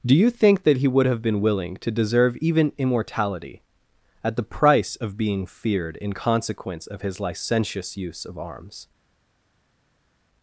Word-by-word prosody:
Do 125 Hz, +2 st, +6 dB
you 215 Hz, +10 st, +6 dB
think 205 Hz, -5 st, +5 dB
that 150 Hz, -5 st, +5 dB
he 140 Hz, +2 st, +2 dB
would 130 Hz, 0 st, +4 dB
have 125 Hz, -3 st, 0 dB
been 110 Hz, -3 st, 0 dB
willing 95 Hz, -4 st, 0 dB
to 115 Hz, -, -4 dB
deserve 120 Hz, +2 st, +2 dB
even 160 Hz, -2 st, +2 dB
immortality, 110 Hz, -, -2 dB, 0.6 s
at 110 Hz, 0 st, -2 dB
the 120 Hz, -, -2 dB
price 150 Hz, +7 st, +3 dB
of 105 Hz, -3 st, -7 dB
being 100 Hz, -4 st, -2 dB
feared 90 Hz, -7 st, -4 dB
in 100 Hz, -1 st, -6 dB
consequence 110 Hz, -7 st, -3 dB
of 100 Hz, 0 st, -12 dB
his 100 Hz, -1 st, -6 dB
licentious 100 Hz, 0 st, -3 dB
use 90 Hz, -4 st, -8 dB
of -, -, -14 dB
arms? -, -, -12 dB
110 Hz, 155 wpm, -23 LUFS, 100-130 Hz, 0.6 s, Do